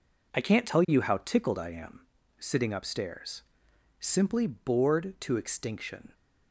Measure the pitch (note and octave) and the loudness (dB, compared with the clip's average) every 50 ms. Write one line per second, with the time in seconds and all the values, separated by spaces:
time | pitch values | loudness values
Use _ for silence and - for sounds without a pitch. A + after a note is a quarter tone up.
0 | _ _ _ _ _ _ - C3 - - G3+ A3+ - - - D#3+ F3+ - D3+ B2+ | _ _ _ _ _ _ -4 -4 2 4 4 4 4 2 2 2 4 6 4 4
1 | G#2+ - G2+ F#2+ - - - A#3+ - B2+ G2+ F#2 E2+ F2 E2+ E2 E2 - - - | 4 4 0 0 0 0 0 0 2 2 -2 -2 -6 -8 -10 -12 -14 -14 -18 -20
2 | _ _ _ _ _ _ _ _ - - - C3 A#2+ A2 G#2 F#2+ - - - G#2+ | _ _ _ _ _ _ _ _ -6 -2 0 0 0 0 -2 -4 -6 -6 -6 -4
3 | G2+ F2 - - - - - - _ _ _ _ _ _ _ _ _ _ _ _ | -6 -6 -8 -12 -12 -14 -14 -14 _ _ _ _ _ _ _ _ _ _ _ _
4 | - - - F#3 G3 F#3+ - A#3+ A#3 F3+ A2+ - _ - A#2+ A#2+ B2+ C#3+ D#3 E3 | -4 0 2 2 2 2 2 0 0 -2 -4 -6 _ 0 2 4 4 4 4 2
5 | E3+ F#3+ F#3+ _ - - B2+ A2 - - - - - A#2 A2 - - - - - | 0 -6 -12 _ -4 -2 -2 -2 0 -4 -6 -4 -4 -8 -8 -6 -10 -12 -12 -14
6 | - - _ _ _ _ _ _ _ _ | -16 -20 _ _ _ _ _ _ _ _